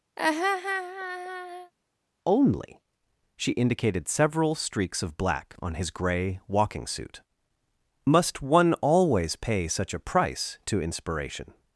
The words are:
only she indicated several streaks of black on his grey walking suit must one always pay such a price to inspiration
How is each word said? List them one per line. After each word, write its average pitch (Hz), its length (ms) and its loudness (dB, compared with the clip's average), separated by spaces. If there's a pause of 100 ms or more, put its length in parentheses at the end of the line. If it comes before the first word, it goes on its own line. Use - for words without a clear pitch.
(2250)
only 185 540 2 (560)
she - 180 -2
indicated 113 540 0
several 156 460 2
streaks - 480 -2
of 82 160 -6
black 87 400 -2
on 80 160 -6
his 85 160 -4
grey 90 560 -2
walking 101 400 0
suit - 360 -10 (840)
must 160 380 4
one 165 300 6
always 139 600 2
pay 95 320 -2
such - 240 -4
a 87 80 -6
price - 680 -2
to 104 140 0
inspiration 78 760 -6 (200)